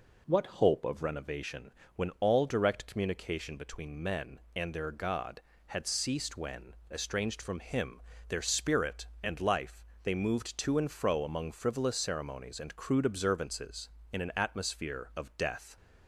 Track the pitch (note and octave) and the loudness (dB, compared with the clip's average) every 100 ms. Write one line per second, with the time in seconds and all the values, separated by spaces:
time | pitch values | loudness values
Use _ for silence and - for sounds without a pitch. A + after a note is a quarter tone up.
0 | - - - F#3 - - G2 D2 - C#2+ | -20 -18 2 2 2 6 8 8 0 0
1 | D#2 D2 C#2 D2 C#2+ C#2 - - - - | -2 -2 -4 -4 -4 -8 -12 -20 -14 -2
2 | F2+ - G#2 B2 C#3+ A#2 G2+ - - G#2 | -2 4 6 6 6 4 4 4 -4 0
3 | G2 F2+ - E2 - C#2+ D2+ - D2+ D2 | 0 0 -2 -4 -4 -8 -8 -8 -8 -4
4 | F2+ F2+ D2 C2+ - F2+ E2+ D#2+ D#2 D2 | -2 -2 -4 -12 -8 -4 -2 -2 -4 -2
5 | F#2+ E2+ - - _ - - F#2 - - | -2 0 -4 -10 _ -20 -6 -4 -2 -2
6 | - C#3+ - - D2+ B1 B1 - - D#2 | 0 -2 -4 -4 -6 -6 -12 -18 -10 -8
7 | - G2+ G#2+ - - F2+ - C3 D2 B1 | -2 0 0 -2 -6 -6 -2 -2 -2 -6
8 | - - - E2+ - - - D3 D2 - | -16 -16 -4 -2 0 0 2 2 2 -4
9 | - - G#2 D3 G2 F#2 C2 - - - | -14 -6 -4 0 2 2 0 -14 -20 -4
10 | G2+ F#2 G#2 A#2 - - - D3 D3+ - | 0 2 2 2 0 -2 2 2 0 0
11 | G#2+ D#2+ D2 D#2+ D#2+ - A#2+ B2 C3 - | 2 4 2 -2 -4 -2 -2 2 0 0
12 | - D#2+ C#2+ C2 B1+ - D2+ - - C3+ | -2 -2 -4 -8 -10 -10 -10 -10 2 4
13 | C3 F#2+ F#2+ F#2 D2 - - - - - | 4 2 4 4 0 -4 -8 -10 -14 -16
14 | - F#2+ F2 - G#2 G2 F2+ - D#2 C2 | -6 -4 -2 0 0 0 -4 -4 -6 -6
15 | B1 - D2 - D2+ A#1+ - - - - | -6 -8 -8 -2 -2 -2 -12 -20 -20 -20